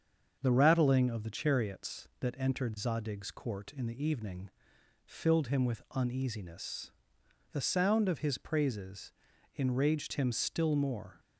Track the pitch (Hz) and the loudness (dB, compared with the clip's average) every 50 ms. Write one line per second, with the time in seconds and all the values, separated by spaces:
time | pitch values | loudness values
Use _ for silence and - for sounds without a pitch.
0 | _ _ _ _ _ _ _ _ - 131 123 123 139 156 170 165 156 135 135 131 | _ _ _ _ _ _ _ _ 2 2 6 6 6 6 6 6 6 6 6 6
1 | 127 123 117 113 107 110 107 - - 151 139 127 113 101 95 - - - - - | 4 2 0 -2 -4 -6 -8 -2 0 2 2 2 2 0 -4 -8 -10 -12 -12 -12
2 | - - _ _ - 123 - 135 131 131 131 - 131 123 107 107 - 123 113 117 | -16 -20 _ _ -4 -4 -2 0 -2 -2 0 0 -2 -4 -4 -4 -2 -2 -2 -2
3 | 107 110 104 101 98 - - - - 123 104 98 101 - - 139 123 117 117 123 | -2 -4 -6 -6 -8 -12 -12 -8 -6 -4 -4 -4 -8 -10 -8 -6 -4 -4 -4 -2
4 | 143 156 151 123 110 101 90 90 95 98 _ _ _ _ _ _ _ _ _ _ | -2 -2 -2 -2 -4 -6 -6 -8 -10 -12 _ _ _ _ _ _ _ _ _ _
5 | _ _ - - - 160 160 165 143 113 139 135 127 123 117 - - _ - 135 | _ _ -20 -2 2 4 4 4 2 0 0 2 2 0 -2 -4 -8 _ -4 -2
6 | 127 123 120 131 135 123 113 110 95 85 85 - - - - - - - _ _ | -2 -2 -2 -2 -4 -2 -4 -6 -8 -10 -10 -12 -10 -10 -10 -10 -12 -14 _ _
7 | _ _ _ _ _ _ _ _ _ _ - 147 - - - 180 180 196 214 226 | _ _ _ _ _ _ _ _ _ _ -6 -4 -4 0 0 2 2 4 4 4
8 | 214 190 165 - - 147 131 - _ - 160 156 147 139 110 104 95 95 98 - | 2 2 0 0 -2 -2 -2 -4 _ -2 0 2 2 2 0 -2 -8 -10 -12 -14
9 | - - _ _ _ _ _ _ _ _ _ - 135 127 123 127 139 151 156 151 | -16 -18 _ _ _ _ _ _ _ _ _ -2 0 0 2 2 2 2 0 0
10 | - - - - 135 123 117 - - - _ - 165 156 151 147 143 139 127 101 | -4 -4 -2 0 0 0 0 -2 -4 -4 _ 0 2 2 2 2 2 0 -2 -4
11 | 95 95 - - _ _ _ | -8 -12 -16 -20 _ _ _